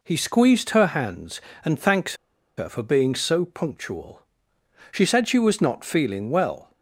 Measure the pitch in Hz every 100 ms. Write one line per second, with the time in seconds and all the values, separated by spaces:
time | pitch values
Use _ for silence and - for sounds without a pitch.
0 | - 165 - 233 254 247 - 220 190 156
1 | 110 85 82 - - - 160 156 - 190
2 | - - _ _ _ - 85 - 113 139
3 | 131 127 - 165 175 - 160 95 - 87
4 | - - _ _ _ _ _ _ - -
5 | 190 240 233 254 220 202 151 - - 170
6 | 127 98 107 170 147 69 - _